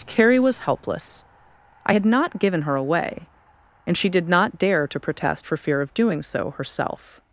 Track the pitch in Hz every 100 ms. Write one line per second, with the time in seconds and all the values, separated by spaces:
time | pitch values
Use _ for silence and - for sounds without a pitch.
0 | - - 226 254 262 247 - - - 87
1 | - - - _ - _ _ _ - 208
2 | 208 247 339 190 202 175 151 139 135 170
3 | - - - _ _ _ _ _ - 175
4 | 196 180 170 180 214 - 190 175 143 143
5 | - 147 143 - - 156 - 143 143 -
6 | 233 - - - - - 139 - - -
7 | - - _